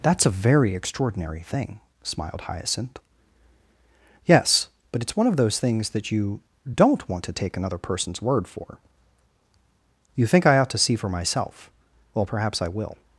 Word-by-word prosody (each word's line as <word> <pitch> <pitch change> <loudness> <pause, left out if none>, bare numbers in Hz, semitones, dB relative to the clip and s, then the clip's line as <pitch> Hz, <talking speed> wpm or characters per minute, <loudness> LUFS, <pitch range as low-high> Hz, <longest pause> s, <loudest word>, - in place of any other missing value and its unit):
"That's 165 +3 +4
a - - +5
very 115 +3 +4
extraordinary 90 - -5
thing," 85 - -7 0.2
smiled - - -7
Hyacinth. 125 +3 -5 1.3
"Yes, - - +6 0.2
but 120 - -3
it's 120 - -5
one 220 +3 +3
of 245 - +1
those 110 -5 +2
things 110 -4 -1
that 110 0 -5
you 105 -1 -3 0.3
don't 245 +8 +5
want 90 -2 -6
to 85 - -8
take 95 -1 -5
another 90 -1 -4
person's 90 0 -5
word - - 0
for." - - -15 1.4
"You 120 - +2
think 180 +8 +5
I 145 -3 +8
ought 135 -1 +3
to - - -4
see 120 - +4
for 105 -2 -5
myself? 90 -1 -4 0.4
Well, 110 -2 0
perhaps 110 +1 -3
I 90 - -2
will." 105 +4 -8
110 Hz, 165 wpm, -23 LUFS, 95-125 Hz, 1.4 s, I